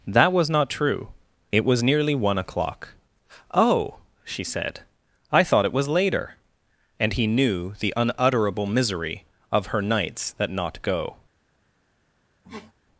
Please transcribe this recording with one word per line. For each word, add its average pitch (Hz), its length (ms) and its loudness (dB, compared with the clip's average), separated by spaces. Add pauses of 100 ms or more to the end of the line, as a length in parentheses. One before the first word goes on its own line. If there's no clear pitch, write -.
That 135 260 6
was 170 160 2
not 151 200 2
true; 139 400 -2 (420)
it 107 140 4
was 123 180 4
nearly 147 320 2
one 101 220 0
o'clock. - 580 -6 (580)
"Oh!" 190 460 2 (240)
she - 200 -8
said; - 380 -6 (500)
"I 165 120 6
thought 110 220 4
it 95 80 0
was 139 140 0
later." 160 500 -2 (640)
And 110 140 2
he 117 140 2
knew 107 520 0
the 104 160 -2
unutterable 117 720 0
misery 98 600 -2 (260)
of 107 160 0
her 107 140 -2
nights 98 520 -4
that 101 160 -4
not 90 320 -6
go. 85 380 -4 (1800)